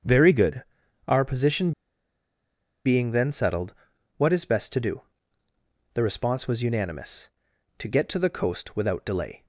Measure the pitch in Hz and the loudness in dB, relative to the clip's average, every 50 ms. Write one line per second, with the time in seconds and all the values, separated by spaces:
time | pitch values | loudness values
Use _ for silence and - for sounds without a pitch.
0 | - 127 127 127 156 180 165 117 98 82 - 123 - _ _ _ _ _ _ _ | 2 4 4 6 8 6 6 6 2 2 2 -6 -16 _ _ _ _ _ _ _
1 | _ - 123 135 135 - 139 123 135 147 147 - 185 175 151 _ _ _ _ _ | _ 0 2 2 2 0 -2 0 2 0 2 2 -2 -2 -2 _ _ _ _ _
2 | _ _ _ _ _ _ _ _ _ _ _ _ _ _ _ _ _ 131 123 127 | _ _ _ _ _ _ _ _ _ _ _ _ _ _ _ _ _ 2 2 2
3 | 123 117 113 120 123 143 143 - - 87 87 87 90 90 - _ _ _ _ _ | 2 2 0 0 0 0 0 0 0 0 0 -2 -4 -6 -10 _ _ _ _ _
4 | _ _ _ _ 143 156 180 175 - _ - 104 - - - 127 117 104 - - | _ _ _ _ 2 2 2 0 0 _ 0 0 0 -2 -4 -2 -2 -2 -4 -6
5 | _ _ _ _ _ _ _ _ _ _ _ _ _ _ _ _ _ _ _ 120 | _ _ _ _ _ _ _ _ _ _ _ _ _ _ _ _ _ _ _ -2
6 | 120 104 - - - 120 127 131 - - 120 117 120 120 113 110 98 87 80 69 | 0 0 -2 -2 -2 -2 -2 -2 -2 -4 -4 -2 -2 -2 -2 -2 -4 -4 -8 -10
7 | - - - - - _ _ _ _ _ _ _ _ _ _ _ - 104 123 135 | -10 -10 -10 -10 -12 _ _ _ _ _ _ _ _ _ _ _ -10 -2 -2 -2
8 | 151 - - 180 180 175 - - - 92 87 - - - - 107 104 104 92 - | -2 0 -4 -2 -2 -2 -2 -2 -4 -4 -4 -6 -12 -8 -6 -4 -2 -2 -2 -4
9 | _ 110 98 90 73 55 - - _ | _ -4 -4 -4 -4 -6 -12 -18 _